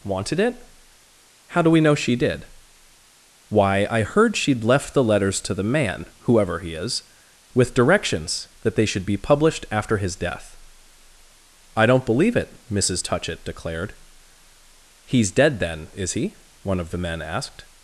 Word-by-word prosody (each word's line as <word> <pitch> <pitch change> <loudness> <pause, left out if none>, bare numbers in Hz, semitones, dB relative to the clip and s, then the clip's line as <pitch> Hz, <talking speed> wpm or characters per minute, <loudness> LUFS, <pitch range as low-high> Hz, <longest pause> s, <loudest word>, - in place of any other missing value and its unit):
"Wanted 100 - -4
it? 240 +3 -1 0.8
How 175 - +1
do 165 - +5
we 165 0 +6
know 150 -1 +6
she 145 -5 0
did?" 120 - -2 1.0
"Why, 100 -1 +3
I 115 -1 +2
heard 210 - +3
she'd 140 - +1
left 125 +5 +2
the 140 - +5
letters 100 -4 +2
to - - -4
the - - -4
man - - -1
whoever 100 -8 +2
he 85 -3 -10
is 80 - -4 0.5
with 125 0 +2
directions 125 - +2
that - - -2
they 110 - +3
should 100 -3 -3
be 100 -1 -1
published 150 +8 +2
after 105 0 -1
his 95 -3 -4
death" - - -8 1.2
"I 110 - +7
don't 130 +2 +4
believe 170 - +3
it," - - -3
Missus 100 -4 0
Touchett - - -5
declared. 80 0 -8 1.1
"He's 115 -8 +1
dead - - +4
then, 80 -1 -5
is 95 -3 -4
he?" - - -5 0.2
one 95 -2 -3
of 80 -2 -9
the 85 - -6
men 85 -2 -5
asked. 80 0 -8
105 Hz, 160 wpm, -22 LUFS, 95-140 Hz, 1.2 s, I